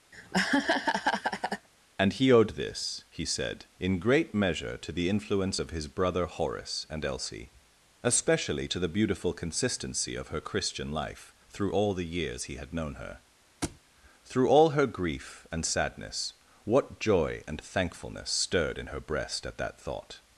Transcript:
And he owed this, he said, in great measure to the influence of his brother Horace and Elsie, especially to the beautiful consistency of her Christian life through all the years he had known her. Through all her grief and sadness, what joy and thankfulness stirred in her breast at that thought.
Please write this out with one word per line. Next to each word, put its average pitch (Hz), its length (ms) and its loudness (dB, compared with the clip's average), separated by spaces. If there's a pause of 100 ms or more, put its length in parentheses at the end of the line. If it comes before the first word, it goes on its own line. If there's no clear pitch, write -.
(2000)
And 98 160 4
he 131 180 4
owed 110 180 10
this, - 600 -8
he 80 160 -6
said, 58 400 -4 (120)
in 92 220 2
great 127 340 4
measure 73 440 0
to - 140 -10
the 85 160 0
influence 98 520 0
of 73 120 -4
his 78 180 -6
brother 90 360 0
Horace - 640 -4
and 78 160 -6
Elsie, 64 460 -6 (520)
especially 113 640 2
to - 100 -2
the 87 100 2
beautiful 92 440 2
consistency - 840 -4
of 65 140 -6
her 78 120 -4
Christian 71 500 -4
life 73 440 -6 (160)
through 101 220 -2
all 101 200 2
the 90 140 -2
years 78 380 -4
he 69 100 -8
had 69 200 -10
known 78 200 -4
her. 52 240 -12 (1080)
Through 127 240 2
all 156 220 10
her 139 160 4
grief 85 680 -4
and 82 120 -2
sadness, - 680 -4 (300)
what 123 340 2
joy 76 480 2
and - 140 -6
thankfulness 60 680 -4
stirred 67 480 0
in 64 80 -8
her 69 140 -8
breast 65 460 -6
at 62 120 -10
that - 220 -6
thought. - 380 -8 (200)